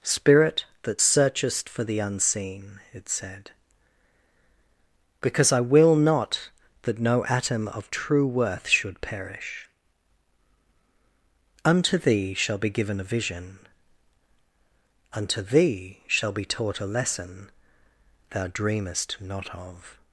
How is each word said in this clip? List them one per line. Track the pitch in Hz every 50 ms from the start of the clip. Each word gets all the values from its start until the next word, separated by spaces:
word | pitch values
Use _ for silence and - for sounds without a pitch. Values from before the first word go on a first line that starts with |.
| -
"Spirit | - - - _ 147 143 147 156 160 - - - _ _ _
that | - 120 101 -
searchest | - - - 147 139 135 - - - 123 - - - -
for | - -
the | 117 110 107 107
Unseen," | 104 101 101 98 - - - 107 98 95 95 98 98 101 98 98 - -
it | - 92 - -
said, | - - - 95 92 98 98 - _ _ _ _ _ _ _ _ _ _ _ _ _ _ _ _ _ _ _ _ _ _ _ _ _ _ _ _ _ _ _ _ _ _
"because | - 127 - - 139 -
I | 143 123
will | 120 120 135 151 160 165 160
not | 151 151 156 160 135 107 - - - - - _ _ _ _ _ _
that | - 123 110 113
no | 117 117 120 123 -
atom | - 123 127 - - 127 110 107
of | 101 - 107 - -
true | - - - - 151 143 143
worth | 135 120 123 120 101 90 - - -
should | - - - 98 90 -
perish, | - - 110 98 95 95 98 - - - - - - _ _ _ _ _ _ _ _ _ _ _ _ _ _ _ _ _ _ _ _ _ _ _ _ _ _ _ _ _ _ _ _ _ _ _ _ _ _ _ _
unto | 156 170 180 175 - - 170
thee | - 139 113 101 95 95
shall | 95 - - - 107 98
be | 110 107
given | 98 - 107 101 104 98
a | 92
vision | 92 120 117 107 - 90 87 90 92 95 95 - - _ _ _ _ _ _ _ _ _ _ _ _ _ _ _ _ _ _ _ _ _ _ _ _ _ _ _ _ -
unto | 110 104 95 - 104
thee | 98 95 123 156 180 160 110 92 92 92 98 _ _
shall | - - - - 104
be | 98 107 98
taught | _ - - 117 104 95 -
a | 104
lesson | 98 104 120 127 - - - 87 92 92 92 98 - _ _ _ _ _ _ _ _ _ _ _ _ _ _ _ _
thou | - 101 95
dreamest | 90 - - 104 107 107 107 98 90 85 - - - - -
not | 98 95 98 98 95 - -
of. | 90 90 92 90 90 - - - _ _ _